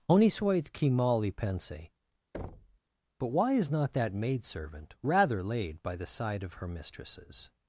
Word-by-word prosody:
'Honi 200 +7 +9
soit 190 -7 +1
qui 145 - +2
mal 125 -2 +3
y 100 -2 -1
pense', 90 -6 -5 1.3
but 130 - -2
why 185 - +3
is 210 - +2
not 150 -3 +1
that 115 -4 0
maidservant 100 - -4
rather 155 - +4
laid 100 -7 -4
by 90 - -5
the 90 0 -8
side 105 -4 -3
of 90 -3 -9
her 90 - -9
mistresses? 85 -6 -9
115 Hz, 155 wpm, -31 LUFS, 90-150 Hz, 1.3 s, Honi